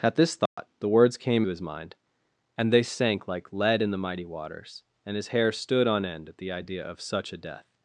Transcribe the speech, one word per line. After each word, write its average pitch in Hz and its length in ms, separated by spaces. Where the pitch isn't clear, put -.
At 117 120
this 165 200
thought, - 320
the 107 80
words 120 280
came 113 320
his 87 160
mind, 78 320
"And 113 160
they 120 120
sank 110 440
like 90 240
lead 104 300
in 107 80
the 101 80
mighty 90 300
waters," 80 560
and 104 100
his 104 120
hair 113 220
stood 127 360
on 104 180
end 80 240
at - 80
the 92 140
idea 90 340
of 87 160
such - 320
a 87 60
death. 78 260